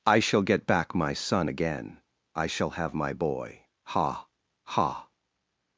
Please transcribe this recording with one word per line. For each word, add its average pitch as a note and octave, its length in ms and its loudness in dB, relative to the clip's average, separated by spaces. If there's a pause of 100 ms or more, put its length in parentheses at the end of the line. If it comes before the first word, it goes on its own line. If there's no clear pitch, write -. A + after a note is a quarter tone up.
I A2 140 8
shall G#2+ 220 4
get G2 240 2
back F2 300 2
my D2+ 180 2
son F2+ 340 0
again; C#2 540 -4 (360)
I D#2+ 120 -2
shall D#2+ 240 -2
have D#2+ 220 -4
my D2 180 -2
boy, C2 520 -4 (240)
ha! D2+ 420 -2 (380)
ha. - 420 -2 (720)